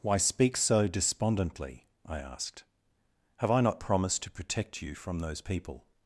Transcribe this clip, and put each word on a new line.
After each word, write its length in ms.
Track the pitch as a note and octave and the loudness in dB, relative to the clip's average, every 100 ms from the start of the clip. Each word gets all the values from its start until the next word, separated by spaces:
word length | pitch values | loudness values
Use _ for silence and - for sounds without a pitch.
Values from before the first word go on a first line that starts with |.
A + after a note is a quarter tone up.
"Why 160 | G#2+ G2+ | 2 2
speak 400 | - - C3 - | 2 4 2 4
so 320 | - A2 G#2 | 4 4 4
despondently?" 960 | F#2 - - A2 G#2 F2 - C#2 B1 _ _ - | 0 -2 0 0 2 0 -4 -12 -12 _ _ -10
I 140 | D#2 | -8
asked. 440 | C2+ B1+ - - _ _ _ _ _ _ _ - | -8 -10 -10 -12 _ _ _ _ _ _ _ -4
"Have 100 | G#2+ | 2
I 100 | B2+ | 4
not 220 | A#2 - | 4 2
promised 420 | - F#2+ F#2 - | 0 2 2 -2
to 80 | - | -6
protect 500 | - E2+ - G#2 - | -12 -6 -4 -4 -8
you 140 | D2 | -10
from 240 | D2+ - F2 | -10 -8 -6
those 240 | D#2+ D#2 | -6 -8
people?" 460 | - F#2 - C2 _ _ | -6 -6 -6 -16 _ _